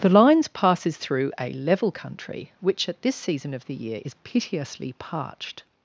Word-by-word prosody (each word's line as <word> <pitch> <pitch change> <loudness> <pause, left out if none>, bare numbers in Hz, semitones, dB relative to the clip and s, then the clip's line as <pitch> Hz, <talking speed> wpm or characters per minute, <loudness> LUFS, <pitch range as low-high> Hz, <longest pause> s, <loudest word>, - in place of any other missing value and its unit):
The 195 - +6
lines 280 +11 +9
passes 180 -4 +2
through 140 0 -1
a 125 -1 -5
level 185 +10 +1
country, - - -12
which 195 +1 +1
at 175 0 -8
this 260 +2 +1
season 145 -5 -4
of 130 -1 -9
the 140 - -8
year 110 -4 -7
is 145 - -9
piteously 145 - -4
parched. - - -8
170 Hz, 175 wpm, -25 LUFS, 135-195 Hz, -, lines